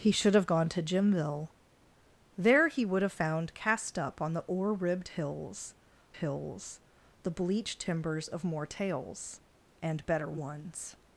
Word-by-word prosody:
He 215 - +6
should 205 +1 +5
have 205 -3 +7
gone 165 -2 +4
to 175 +1 -1
Jimville. 160 -4 +2 0.9
There 260 - +8
he 265 -5 0
would 190 -1 +2
have 200 - +1
found 160 0 -1
cast 220 -3 0
up - - -4
on 155 0 -2
the 165 - -3
ore 190 +4 0
ribbed 180 -2 -1
hills 155 -5 -7 0.4
hills 75 +1 -6 0.4
the 185 - -2
bleached 190 +6 -1
timbers 160 -3 -2
of 175 0 -8
more 155 -4 -2
tales, 190 +2 -5 0.4
and 155 -2 -3
better 155 -4 0
ones. 150 +2 -9
175 Hz, 150 wpm, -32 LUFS, 160-195 Hz, 0.9 s, There